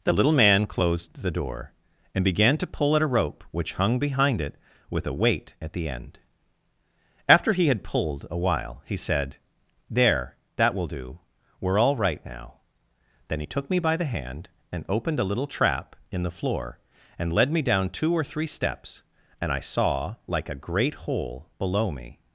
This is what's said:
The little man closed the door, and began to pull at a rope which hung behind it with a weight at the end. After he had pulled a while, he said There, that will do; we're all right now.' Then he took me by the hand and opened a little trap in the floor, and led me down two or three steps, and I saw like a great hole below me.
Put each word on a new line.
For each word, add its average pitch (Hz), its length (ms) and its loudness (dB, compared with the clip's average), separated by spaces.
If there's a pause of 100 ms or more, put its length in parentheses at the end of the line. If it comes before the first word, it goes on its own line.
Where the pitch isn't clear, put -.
The 90 100 2
little 110 200 4
man 104 340 6
closed - 560 0
the 92 100 -2
door, 65 420 -6 (400)
and 95 100 0
began 104 340 4
to - 80 -2
pull 147 300 0
at 151 60 4
a 139 120 0
rope 90 380 0
which 85 220 -2
hung 113 260 2
behind 135 400 0
it 71 160 -4 (340)
with 85 160 -2
a 71 60 -2
weight 92 480 0
at 78 140 -8
the 82 160 -4
end. 62 300 -10 (1080)
After 175 240 6
he 175 160 4
had 123 160 2
pulled 78 460 -2
a 85 80 -4
while, 64 480 -2
he 98 100 -4
said 71 400 -2 (540)
There, 107 480 0 (180)
that 113 180 2
will 90 140 -2
do; 67 320 -10 (400)
we're 92 180 2
all 131 200 4
right 92 260 -2
now.' 58 380 -14 (640)
Then 76 140 -4
he 76 60 -4
took 143 260 -6
me 185 80 0
by 160 160 0
the 165 100 -4
hand 76 440 -6 (220)
and 82 160 -6
opened 117 300 0
a 98 100 0
little 113 200 -2
trap - 480 -2 (160)
in 90 100 -2
the 87 160 -4
floor, 67 400 -4 (400)
and 85 160 -2
led 127 180 4
me 151 120 0
down 95 260 2
two 160 240 0
or 165 100 0
three 156 240 -6
steps, - 540 -6 (400)
and 80 100 -2
I 67 80 0
saw 82 540 0 (140)
like 82 200 -2
a 71 160 -8
great 107 300 0 (160)
hole 71 480 -6
below 98 320 0
me. 62 300 -10 (140)